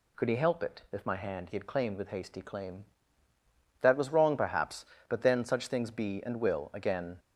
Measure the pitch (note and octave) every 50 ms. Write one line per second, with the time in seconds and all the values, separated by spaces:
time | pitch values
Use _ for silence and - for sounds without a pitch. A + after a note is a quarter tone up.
0 | _ _ _ - B2+ A#2 A2+ A#2+ D#3 E3+ E3+ - - - - - - _ - G2
1 | - - F#2+ F#2 A2 G2 F#2+ F#2 F2+ F2 - G2 - - - C#3 B2+ A2 G2 F#2+
2 | G2 - A2 F#2+ F2+ - - G2 - - - G2+ G2 F#2 F2+ F#2+ G2+ _ _ _
3 | _ _ _ _ _ _ _ _ _ _ _ _ _ _ _ _ - B2+ C3 C#3+
4 | C#3 C3+ D#3 D#3+ D#3 D#3 D3 B2 G#2+ F2+ - E2+ D2+ - - - - - - -
5 | - _ A#2+ G#2 - B2+ B2+ B2 A#2 - C3 A#2+ - - C3+ B2 A#2+ A2+ A2+ -
6 | A2 G2+ G2 G2 - B2 A#2+ A2+ A#2 G2 E2+ D2 D2 - - G#2 F#2+ G#2+ F#2+ F2+
7 | F2 F2 F2+ F2+ _ _ _